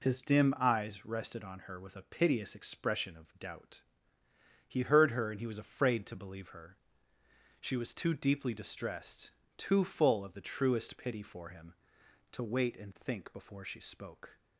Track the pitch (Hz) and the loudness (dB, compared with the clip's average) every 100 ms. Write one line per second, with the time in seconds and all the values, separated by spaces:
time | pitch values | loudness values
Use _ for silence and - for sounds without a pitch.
0 | 135 123 - 143 139 135 127 110 107 107 | 2 0 4 6 6 4 2 2 -2 -8
1 | - 113 107 113 101 95 - 92 95 98 | -4 -4 -4 -8 -8 -12 -10 -10 -10 -14
2 | - - 175 123 101 104 - - 113 107 | -16 2 2 2 -2 -10 -10 -4 -2 -2
3 | 95 82 78 - 95 82 - - _ _ | -4 -10 -20 -12 -10 -10 -16 -20 _ _
4 | _ _ _ _ _ _ _ 127 127 151 | _ _ _ _ _ _ _ -4 6 8
5 | 151 120 110 104 117 104 - - 135 117 | 8 4 -2 -4 -6 -6 -10 2 4 4
6 | 98 101 98 98 92 85 82 95 _ _ | -2 -10 -8 -10 -12 -16 -18 _ _ _
7 | _ _ _ _ _ _ - 127 117 - | _ _ _ _ _ _ -4 -4 -4 -2
8 | 165 160 143 143 127 110 107 - 113 87 | 0 2 2 2 0 -4 -8 -4 -4 -4
9 | - - - _ _ - - 196 180 - | -10 -14 -16 _ _ -14 2 2 2 4
10 | 147 110 98 98 - - 131 120 - - | 6 6 -2 -10 -10 0 2 2 -2 -6
11 | 127 107 101 90 85 87 82 - _ _ | -6 -6 -10 -12 -12 -14 -18 -20 _ _
12 | - _ _ - 117 127 127 - 101 - | -20 _ _ -6 -2 2 2 0 -14 -8
13 | - 110 - 101 - 98 95 - - - | -6 -6 -8 -14 -12 -12 -10 -10 -12 -12
14 | 95 - - - _ | -14 -14 -20 -20 _